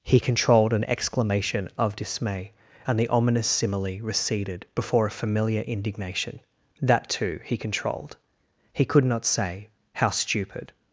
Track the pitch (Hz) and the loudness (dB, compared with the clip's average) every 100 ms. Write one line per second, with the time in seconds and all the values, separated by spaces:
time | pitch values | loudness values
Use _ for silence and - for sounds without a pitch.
0 | - 131 - 117 - 113 110 110 110 123 | 6 4 4 0 6 6 6 2 -2 -4
1 | - - 110 101 - 107 95 - 110 104 | -2 -2 0 0 -2 -4 -6 -2 -2 -2
2 | 101 - 110 98 95 _ _ - - 113 | -8 -4 -4 -4 -10 _ _ -10 -2 0
3 | 120 120 120 117 110 - 107 98 95 95 | 2 4 4 2 0 -2 -2 -2 -4 -4
4 | 110 101 - 107 98 90 - - - 120 | -4 -4 -2 -2 -4 -8 -8 -8 0 2
5 | 107 - 110 107 110 110 - 107 107 104 | 2 -2 -2 0 0 -2 -2 -4 -4 -4
6 | 92 - - - _ _ _ _ 127 120 | -6 -6 -6 -10 _ _ _ _ 2 2
7 | - - 101 78 - 120 107 98 113 120 | 2 -4 -2 -4 -4 -4 -4 -4 -4 -6
8 | 147 - _ _ _ _ _ - 131 147 | -10 -18 _ _ _ _ _ -2 4 6
9 | 131 117 - - 95 92 104 _ _ - | 6 0 -2 -2 -2 -4 -14 _ _ 0
10 | 110 - - 107 98 - - _ _ | 0 0 -2 -2 -4 -8 -12 _ _